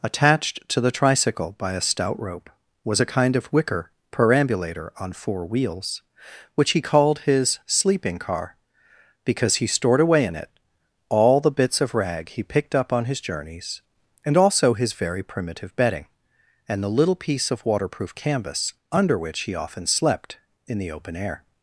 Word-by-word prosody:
Attached 150 +1 +2
to 130 - +1
the 125 0 +2
tricycle 130 -6 +2
by 95 -1 -4
a 90 - -5
stout - - 0
rope - - -10 0.3
was - - +1
a - - +4
kind 130 0 +1
of 125 +1 -3
wicker 145 - 0 0.2
perambulator 110 - +1
on 95 -1 -8
four 95 -3 -6
wheels, 115 -1 -4 0.5
which 145 - +4
he 170 - +1
called 150 0 +4
his 135 -3 +2
"sleeping 190 - +2
car," - - -7 0.7
because - - +2
he - - -2
stored 125 +3 +3
away 160 -3 +5
in 85 - -6
it 80 - -11 0.6
all 115 +6 +6
the 150 0 +2
bits 130 -1 +2
of 135 -5 0
rag 85 -7 -3
he - - -7
picked 150 +7 -2
up 130 -3 +1
on 120 -1 +1
his 135 +2 -4
journeys, 80 +3 -8 0.4
and 145 +3 +2
also 190 -9 +6
his 120 -3 -2
very 90 -1 -5
primitive 90 -3 -10
bedding - - 0 0.6
and 100 - -3
the 100 +2 -3
little 175 +5 +4
piece 140 -7 -2
of 130 - -4
waterproof 100 -4 -3
canvas 140 -7 -3 0.2
under - - +3
which 80 -1 -6
he - - -5
often - - -8
slept - - +1 0.3
in - - -6
the 90 -5 -7
open 80 +2 -12
air. 100 +2 -7
120 Hz, 170 wpm, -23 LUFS, 95-145 Hz, 0.7 s, all